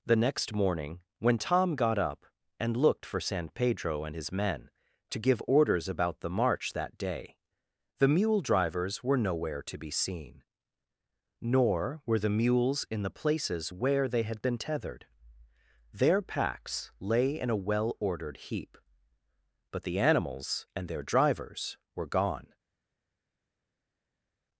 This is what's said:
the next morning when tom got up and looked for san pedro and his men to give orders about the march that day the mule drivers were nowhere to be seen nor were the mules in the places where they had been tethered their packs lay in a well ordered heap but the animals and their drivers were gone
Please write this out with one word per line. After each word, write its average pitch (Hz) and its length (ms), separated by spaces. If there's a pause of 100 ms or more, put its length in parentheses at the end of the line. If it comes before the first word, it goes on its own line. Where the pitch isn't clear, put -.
the 117 120
next 113 360
morning 87 520 (160)
when 120 180
tom 180 380
got 113 240
up 78 260 (340)
and 117 160
looked 131 300
for - 140
san 87 300
pedro 92 540
and 78 120
his 78 160
men 92 400 (400)
to 113 80
give 110 280
orders 120 400
about 87 340
the 87 80
march 107 440
that 78 240
day 92 400 (640)
the 135 80
mule 202 340
drivers 92 600
were 131 140
nowhere 82 440
to - 160
be 76 140
seen 73 520 (960)
nor 117 680
were 113 120
the 104 160
mules 123 540
in 104 140
the 98 120
places 147 560
where 135 380
they 120 160
had 110 180
been 120 160
tethered 113 500 (840)
their 151 300
packs - 800
lay 123 360
in 123 120
a 107 140
well 104 360
ordered 82 380
heap - 400 (960)
but 90 100
the 90 160
animals 92 760
and 90 140
their 76 140
drivers 120 760 (160)
were 85 120
gone 90 460 (2000)